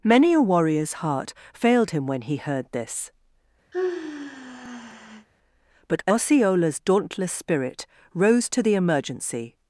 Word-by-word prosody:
Many 255 Hz, +10 st, +6 dB
a 315 Hz, -, +5 dB
warrior's 160 Hz, -, +1 dB
heart 145 Hz, -5 st, -4 dB, 0.2 s
failed 235 Hz, -4 st, +3 dB
him 145 Hz, -4 st, -3 dB
when 135 Hz, -2 st, -4 dB
he 145 Hz, +4 st, -4 dB
heard 140 Hz, -3 st, -5 dB
this. 120 Hz, -2 st, -6 dB, 2.8 s
But -, -, -2 dB
Osceola's 195 Hz, -, +3 dB
dauntless 190 Hz, -1 st, -1 dB
spirit 135 Hz, -7 st, -4 dB, 0.3 s
rose 220 Hz, +6 st, +3 dB
to 245 Hz, -, 0 dB
the 215 Hz, -2 st, +3 dB
emergency. 135 Hz, -9 st, -2 dB
170 Hz, 110 wpm, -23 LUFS, 140-220 Hz, 2.8 s, Many